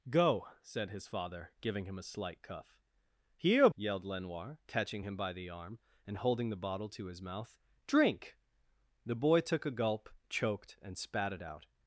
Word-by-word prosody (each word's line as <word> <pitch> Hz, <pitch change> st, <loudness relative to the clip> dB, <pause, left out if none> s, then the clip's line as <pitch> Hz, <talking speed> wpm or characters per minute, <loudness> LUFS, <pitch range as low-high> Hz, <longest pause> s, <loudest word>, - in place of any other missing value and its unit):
"Go," 170 Hz, +4 st, +5 dB, 0.2 s
said -, -, -4 dB
his -, -, -9 dB
father, 90 Hz, 0 st, -6 dB
giving 105 Hz, -4 st, -2 dB
him 95 Hz, 0 st, -8 dB
a -, -, -11 dB
slight -, -, -7 dB
cuff. -, -, -13 dB, 0.6 s
"Here!" 235 Hz, +11 st, +9 dB
yelled 100 Hz, -2 st, -2 dB
LeNoir, 95 Hz, -, -7 dB
catching 105 Hz, -2 st, -1 dB
him 100 Hz, 0 st, -7 dB
by 95 Hz, -2 st, -2 dB
the 90 Hz, 0 st, -9 dB
arm 85 Hz, +6 st, -11 dB, 0.3 s
and 100 Hz, 0 st, -6 dB
holding 120 Hz, 0 st, +2 dB
the 105 Hz, -, -3 dB
bottle 95 Hz, +3 st, -4 dB
to 105 Hz, -1 st, -9 dB
his 90 Hz, 0 st, -11 dB
mouth, 95 Hz, +5 st, -9 dB, 0.3 s
"drink." -, -, +5 dB, 0.7 s
The 120 Hz, -, -1 dB
boy 150 Hz, +8 st, +6 dB
took 165 Hz, -1 st, 0 dB
a 150 Hz, -, 0 dB
gulp, 110 Hz, -4 st, -1 dB, 0.2 s
choked, 105 Hz, -4 st, -1 dB
and 95 Hz, -1 st, -11 dB
spat 100 Hz, -3 st, -1 dB
it 95 Hz, -, -8 dB
out. -, -, -11 dB
105 Hz, 175 wpm, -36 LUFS, 95-115 Hz, 0.7 s, Here